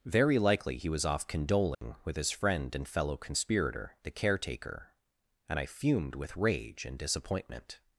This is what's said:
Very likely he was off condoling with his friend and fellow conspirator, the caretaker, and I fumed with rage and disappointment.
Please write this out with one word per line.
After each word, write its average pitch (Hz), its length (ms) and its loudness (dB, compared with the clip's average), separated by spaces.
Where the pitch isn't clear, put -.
Very 127 340 6
likely 101 380 4
he 82 120 -2
was 78 160 0
off 76 220 0
condoling 78 680 0
with 80 100 -4
his 73 160 -2
friend 80 420 0
and 69 140 -4
fellow 73 300 -2
conspirator, 73 840 -2
the - 80 -10
caretaker, - 840 -4
and 80 120 -2
I 69 80 -2
fumed 90 500 0
with 71 220 -8
rage 82 480 -2
and 65 120 -8
disappointment. - 840 -6